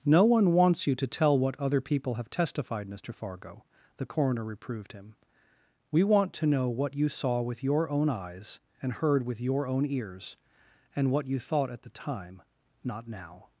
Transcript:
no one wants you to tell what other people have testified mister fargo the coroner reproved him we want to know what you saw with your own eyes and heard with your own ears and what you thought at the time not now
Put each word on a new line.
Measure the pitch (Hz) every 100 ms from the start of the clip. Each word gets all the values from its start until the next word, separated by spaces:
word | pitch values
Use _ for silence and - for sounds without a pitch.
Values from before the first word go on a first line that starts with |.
no | 143 160
one | 226 233 190
wants | 170 180 175 -
you |
to | 127
tell | 127 - 151 139
what | 131 -
other | 139 139
people | - 143 135
have | 120 113
testified | - 170 - - 110 101
mister | 101 -
fargo | - 104 92 90 95 _ _ _ _
the |
coroner | 131 - 135 120
reproved | 110 107 - 113 101
him | 101 101 113 _ _ _ _ _ _ _
we | 156
want | 202 202 190
to | - 151
know | 139 127
what | 117 139
you | 139 147
saw | - 131 123
with | 120 120
your | 131 147 156
own | 143 151
eyes | 110 90 90 104 - _ _
and | 127
heard | 117 160 143 120
with | 110
your | 123 135 131
own | 131
ears | 143 139 104 92 - - _ _ _ _ _
and | - 135
what | 139 135
you | 131
thought | - 151 135
at | 123
the | -
time | - - 117 90 95 _ _ _ _
not | 127 110 117
now | 104 82 90 - _